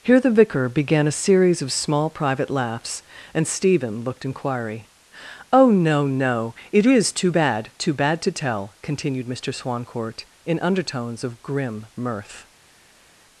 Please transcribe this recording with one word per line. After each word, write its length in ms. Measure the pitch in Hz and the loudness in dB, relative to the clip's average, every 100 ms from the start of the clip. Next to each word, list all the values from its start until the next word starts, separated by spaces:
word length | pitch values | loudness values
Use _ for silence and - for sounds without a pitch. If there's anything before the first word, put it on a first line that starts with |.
Here 160 | - 254 | 6 4
the 120 | 254 | 6
vicar 360 | 220 214 143 127 | 4 4 2 0
began 380 | 123 139 156 | 0 2 2
a 60 | 151 | 2
series 500 | - - 190 185 170 | 0 4 4 4 2
of 100 | 135 | -2
small 380 | - - 147 156 | -4 0 0 0
private 400 | - 147 131 143 | -2 -2 -2 -2
laughs, 540 | 135 120 117 - - _ - - | -2 -4 -6 -10 -14 _ -20 -6
and 120 | 156 160 | -4 -2
Stephen 540 | - 190 175 123 107 | 0 2 2 0 -6
looked 240 | 117 127 | -8 -8
inquiry. 640 | 135 127 143 127 113 113 - _ _ - - - - | -10 -6 -6 -4 -6 -10 -14 _ _ -20 -20 -20 2
'Oh, 160 | 262 262 | 6 6
no, 380 | 202 160 147 143 | 6 4 2 0
no! 480 | 131 135 117 117 - - | 0 0 -2 -4 -10 0
it 160 | 208 220 | 2 4
is 260 | 262 180 | 4 2
too 180 | - 185 | -2 0
bad 420 | 170 147 110 113 _ | 2 2 0 -6 _
too 160 | - | -4
bad 280 | 139 143 151 | 0 0 0
to 100 | - | -4
tell!' 440 | - 143 107 98 _ | -4 -4 -4 -8 _
continued 460 | - 143 151 131 120 | -10 -6 -4 -6 -6
Mister 240 | 127 - | -8 -8
Swancourt 720 | - 131 120 120 123 113 - - _ | -8 -6 -6 -8 -8 -8 -10 -20 _
in 120 | - 165 | -4 -2
undertones 640 | 175 190 - 131 117 117 | 0 -2 -2 -6 -8 -8
of 180 | 127 117 | -8 -10
grim 440 | - 139 131 107 107 - | -8 -6 -4 -8 -12 -8
mirth. 500 | 123 104 - - - _ _ _ _ _ _ _ _ _ | -6 -6 -10 -20 -20 _ _ _ _ _ _ _ _ _